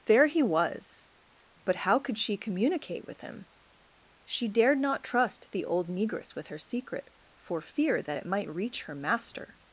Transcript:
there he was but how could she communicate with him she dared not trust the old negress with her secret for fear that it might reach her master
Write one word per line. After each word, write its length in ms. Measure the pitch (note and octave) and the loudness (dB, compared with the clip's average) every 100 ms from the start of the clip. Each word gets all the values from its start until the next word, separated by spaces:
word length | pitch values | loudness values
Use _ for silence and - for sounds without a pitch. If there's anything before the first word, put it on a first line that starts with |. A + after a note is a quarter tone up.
there 200 | - A3+ | 6 6
he 160 | D4 D#4+ | 8 4
was 680 | A#3+ D#3+ E3+ - - - - _ _ _ _ _ | 4 4 2 -2 -6 -6 -8 _ _ _ _ _
but 140 | - F3+ | -2 0
how 220 | F3+ A#3+ | 2 2
could 180 | - G#3+ | 2 -2
she 180 | - | -2
communicate 680 | G3+ - F#3 B3 F4+ - E3+ | -2 -4 0 0 0 -4 -8
with 160 | - - | -8 -12
him 260 | - - - _ _ _ _ _ _ _ | -12 -12 -16 _ _ _ _ _ _ _
she 220 | - - A#3 | -6 -4 2
dared 320 | A3+ A#3+ C#4+ | 4 6 4
not 240 | C#4 C#4 | 2 -2
trust 460 | - A#3+ B3 - - | 0 2 2 -2 -6
the 140 | F#3+ | -4
old 240 | - F3 E3+ | 0 0 0
negress 460 | F3+ G#3+ G#3+ - | 0 0 -2 -6
with 120 | - - | -10 -10
her 100 | D#3 | -8
secret 540 | - B3 - - - _ - | -4 -4 -4 -10 -10 _ -20
for 260 | - - E3 | -20 -6 -6
fear 400 | - - D4+ E3+ | -4 0 2 2
that 180 | - D3 | 0 -6
it 100 | - | -2
might 220 | G3 F#3+ | -2 -2
reach 360 | D#3 A3+ - | -4 -4 -6
her 100 | - | -8
master 640 | C#3+ C#3+ A#3 - - - - _ | -6 -2 -2 -2 -10 -12 -18 _